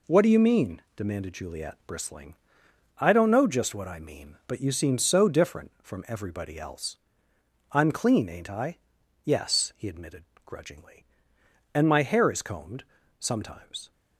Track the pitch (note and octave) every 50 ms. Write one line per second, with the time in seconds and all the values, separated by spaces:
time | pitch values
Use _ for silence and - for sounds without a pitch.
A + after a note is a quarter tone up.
0 | _ - D#3 G3 G#3 A3+ A3 A3 A3 A3+ A#3+ A3 C#3 F#2+ D#2+ - _ _ _ -
1 | G#2 G2+ G#2 G2+ G2 F#2 E2+ - F#2+ F2 E2 D#2+ D#2 D2 - _ _ - E2+ E2
2 | - - - D2 C#2+ D2 - _ _ _ _ _ _ _ _ _ _ _ _ -
3 | C3+ E3 G#3 A#3 A3+ A3 A3 C4 C#4+ G#3 B2 B2+ A2+ - - G#2 F#2+ F2+ E2+ E2
4 | D#2+ D#2 D2+ D2+ D2 D2 D2+ _ _ - B2+ - C#3 C#3 C3 - - C#3+ B2+ A#2+
5 | - - - F#3 G#3 G3+ C3+ D3+ F3 - - - - - _ _ _ - - F#2+
6 | - - A#2 G2+ G#2 F2+ D#2+ F2+ E2 D#2 D#2 D#2 D2+ C#2 C2 - - - - _
7 | _ _ _ _ _ _ _ _ _ _ _ _ _ _ - C#3+ D3+ D#3+ C3+ -
8 | - A#3 C4 F#3+ A#2 F2+ E2+ F2 E2+ - G2 G#2 B2 D#3 F3 _ _ _ _ _
9 | _ _ _ _ _ D3 C#3+ - - - - - - - _ _ - G2+ D#2+ F2
10 | E2+ E2 - F2 E2 _ _ _ _ - - - - - - - - - - -
11 | _ _ _ _ _ _ _ _ _ _ _ _ _ _ _ D3 D3+ D#3+ D3+ D3
12 | C#3+ - G3+ A#3 A3+ C#3+ F#2+ - - - G#2 D#2+ C#2 E2+ A2 C3+ - _ _ _
13 | _ _ _ _ - - B2 A2 G2 - - - - _ - - - _ _ _
14 | _ _ _